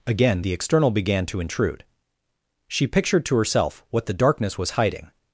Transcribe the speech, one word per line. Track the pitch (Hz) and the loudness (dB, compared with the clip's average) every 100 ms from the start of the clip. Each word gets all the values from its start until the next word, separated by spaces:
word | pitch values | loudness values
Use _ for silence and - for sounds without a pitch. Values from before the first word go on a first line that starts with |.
| - | -4
Again | 107 123 92 | 2 2 2
the | 92 | -2
external | 90 - 160 143 | -4 0 2 2
began | 107 95 98 90 | 2 0 0 -2
to | 95 | -4
intrude. | 82 - 98 - - _ _ _ _ _ _ _ _ | -6 0 -2 -2 -18 _ _ _ _ _ _ _ _
She | - 135 | -4 0
pictured | 196 - 180 - | 0 2 0 2
to | 120 | 0
herself | 107 120 76 - _ | 2 0 -2 -6 _
what | 117 - | -4 -4
the | |
darkness | 92 127 151 104 - | 2 2 2 -4 -4
was | 90 | -4
hiding. | - 107 82 - _ _ | 0 0 -2 -16 _ _